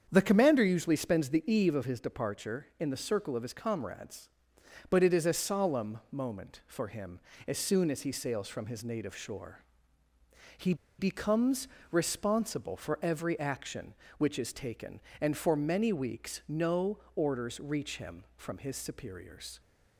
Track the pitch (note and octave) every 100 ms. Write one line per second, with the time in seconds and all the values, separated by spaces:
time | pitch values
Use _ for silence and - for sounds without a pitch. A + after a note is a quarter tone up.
0 | - F#3+ F#3+ G#3 C#4+ C#4+ G3 F3 E3+ D3+
1 | - E3+ C3 D#3+ - A3 F#3 C#3+ A#2+ A#2+
2 | - - A2 G#2 A2 A#2+ - _ D3 C3
3 | - G#3 F#3 A#2+ A#2+ - A3+ F#3+ G2+ -
4 | - - - _ _ _ - - - F#3
5 | F3+ F3 E3 D#3 - G3 F#3+ C3 G#2+ A2
6 | _ C#3+ C3 G2 - - _ - G#2+ A2+
7 | F#2 F2 - - - - - F#3+ E3+ C3
8 | C#3+ - C3 A2 G2 - G#2+ A2+ A#2 A2+
9 | G2+ - - F#2+ F2+ - _ _ _ _
10 | _ _ _ - - - F#3 E3+ _ -
11 | F#3+ - G#3 A3 B3 C4 - - - E3+
12 | D#3+ - G3+ A3 G#3 - - F#2 - D3+
13 | E3+ D#3 E3 E3+ C#3+ C3 - A2 F2 -
14 | - - D3 - A#2 - C3 A2 - F#2+
15 | - - D3+ C#3+ F3 D3+ D3 F#3 A3+ E3+
16 | B2+ - - - - D3+ E3 F3 F#3+ G#3
17 | - - D3 B2+ A#2+ - C#3+ D3 C#3 -
18 | F2+ F2 - _ - F#2+ C#3 C3 - -
19 | A2+ F#2 - - - - _ _ _